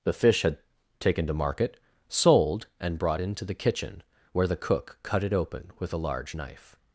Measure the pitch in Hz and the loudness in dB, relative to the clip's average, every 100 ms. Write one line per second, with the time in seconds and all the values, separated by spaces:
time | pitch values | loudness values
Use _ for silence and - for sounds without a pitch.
0 | - - 120 107 85 76 _ _ _ _ | -2 4 4 6 0 -2 _ _ _ _
1 | 98 90 78 76 71 - 120 - _ _ | 0 0 -2 -2 -2 -2 -4 -4 _ _
2 | _ - 175 135 76 101 - _ 90 82 | _ 2 6 6 4 -2 -8 _ -6 -2
3 | 82 80 92 101 95 92 123 - - 78 | -2 -2 -4 -6 -8 -2 -2 -2 -8 -12
4 | - _ _ 90 90 87 - 95 - - | -20 _ _ 0 0 0 0 0 -2 -18
5 | - 101 98 98 82 - - - 87 85 | -4 -2 0 -2 -2 -8 -14 -10 -6 -4
6 | 78 65 65 78 69 - - _ _ | -4 -6 -8 -10 -10 -14 -20 _ _